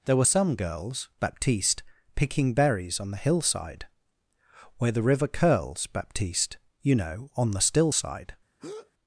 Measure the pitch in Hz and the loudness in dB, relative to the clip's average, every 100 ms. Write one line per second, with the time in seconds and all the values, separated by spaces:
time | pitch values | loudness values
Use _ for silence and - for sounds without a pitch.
0 | - 131 123 190 190 123 87 82 101 131 | 2 2 4 2 2 0 -4 -6 -8 -10
1 | - _ 110 - - 107 - - - _ | -12 _ -6 -2 0 0 0 -4 -8 _
2 | _ - 143 - 131 117 143 104 90 - | _ -2 0 2 0 2 2 0 -4 -6
3 | 101 98 139 170 - 87 82 - - _ | -6 -2 0 2 0 -4 -8 -12 -18 _
4 | _ _ _ _ _ - - - 120 113 | _ _ _ _ _ -20 -20 -2 0 2
5 | 113 143 147 - 175 117 65 - - 101 | 2 2 2 4 4 4 0 -10 -8 -8
6 | - - 95 - - - _ _ 139 127 | -6 -4 -4 -2 -4 -8 _ _ 2 2
7 | 80 87 139 - 117 98 - 151 160 - | 0 -8 -10 -2 -2 0 2 2 2 0
8 | - 69 - - _ _ 311 427 - _ | -4 -10 -12 -20 _ _ -14 -14 -16 _